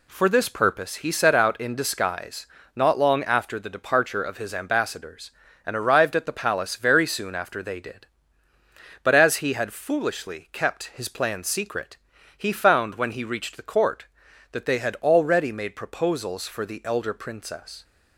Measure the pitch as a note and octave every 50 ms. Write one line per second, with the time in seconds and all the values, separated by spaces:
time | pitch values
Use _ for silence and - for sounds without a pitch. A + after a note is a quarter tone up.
0 | _ _ - - F#3+ F#3+ G3 B3 A#3+ - _ - A2+ G2 - - F#2 - - -
1 | - D#3 E3 - - D#3+ D3 B2 A2 A2 - - A#2+ A#2+ A#2+ B2 C3+ - - -
2 | G#2+ F#2 F2+ F2 - - - - - _ - - - _ _ B2 C3 D3+ - B2+
3 | C#3+ C#3+ C#3 C#3 B2 F#2+ A#2+ A#2+ - - A#2+ G#2+ G2+ G#2 F#2+ G2 - - C3 B2+
4 | A#2+ - - G#2 F#2+ D#2+ G2+ - A2 G2 G2+ F#2 F#2+ F#2 A2+ A2+ A2+ - - F2
5 | D#2+ D#2 D#2+ - - - _ _ _ - _ _ _ - G#2+ A2 G#2+ B2 C3 D3+
6 | D#3+ D3+ D#3 D#3+ - - - - - A#2+ G#2+ F#2 F#2+ - - - - B2 C3+ D#3+
7 | D#3+ D3+ - - G#2 F#2+ F#2 F2 F2+ - - G2+ F#2+ G2+ F#2+ F2+ - - - -
8 | - _ _ _ _ _ _ _ _ _ _ _ _ _ _ - - - - -
9 | _ C3 C3+ C#3+ D#3+ D#3+ D3 - D3+ C#3+ B2+ A#2 A#2 G#2 - - - - C#4+ D4+
10 | A3 B2+ - - - G2 E2+ D#2 - _ - - E3 C#3 - _ - - - -
11 | A#2+ - _ - C3 A2+ G#2 F#2 F2+ - - - - - - F2 B1+ _ - _
12 | _ _ _ _ - - _ _ - G#3 G#3 - - G3 E3 B2+ A#2 G#2+ G2 A2
13 | B2 A#2+ A2 B2+ A#2+ A2 A#2+ A2+ - - - - - - - A3 A3 - - -
14 | - _ _ _ _ - - - - _ - - - - C3 A#2+ A#2 A#2+ G#2+ -
15 | - D3 E3 E3+ D#3 D3 E3+ F3 D#3+ B2 G#2+ G#2+ G#2 G2+ _ - A#2 - - -
16 | E3 F3 E3+ C3 G#2+ F#2+ F2+ F#2+ - - - - G#2+ G2 A2 - - A2+ A#2 A#2+
17 | A2 A2 G#2 _ - B2+ A2+ G#2+ - - E2+ E2 - - - - - _ _ _
18 | _ _ _